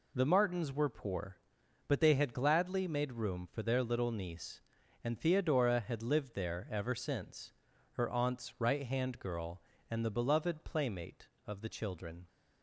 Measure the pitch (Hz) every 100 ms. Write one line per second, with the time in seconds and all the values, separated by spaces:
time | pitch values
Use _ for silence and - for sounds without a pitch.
0 | _ 123 131 185 202 175 151 135 147 -
1 | 104 92 92 - _ _ _ _ - 143
2 | 156 135 139 123 139 160 180 185 185 147
3 | 143 117 107 90 90 - 107 123 117 120
4 | 120 110 90 82 - - _ _ _ _
5 | 117 117 160 190 170 131 123 120 104 113
6 | 113 151 135 104 87 87 120 107 104 123
7 | - 120 87 - - _ _ _ _ -
8 | 120 120 123 127 - - 117 143 123 131
9 | 131 123 95 85 82 87 _ _ _ 113
10 | 113 107 120 156 170 156 - 160 135 95
11 | 87 - - _ - 101 107 - 104 87
12 | 85 85 90 _ _ _